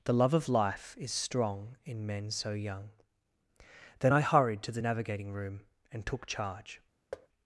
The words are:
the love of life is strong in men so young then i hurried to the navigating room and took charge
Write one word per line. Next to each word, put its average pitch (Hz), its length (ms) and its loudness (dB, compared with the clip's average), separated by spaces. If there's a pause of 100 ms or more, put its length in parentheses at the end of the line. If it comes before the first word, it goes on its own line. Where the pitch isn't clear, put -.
the 120 80 2
love 127 200 6
of 160 160 2
life 107 500 0
is 147 140 -8
strong 107 720 -2
in 110 220 -8
men 104 260 -4
so 107 220 -4
young 104 380 -6 (1080)
then 131 140 6
i 143 100 6
hurried 120 420 4
to 120 80 -8
the 117 100 -4
navigating 110 500 -2
room 98 300 -6 (280)
and 107 160 -8
took - 200 -4
charge - 560 -8 (640)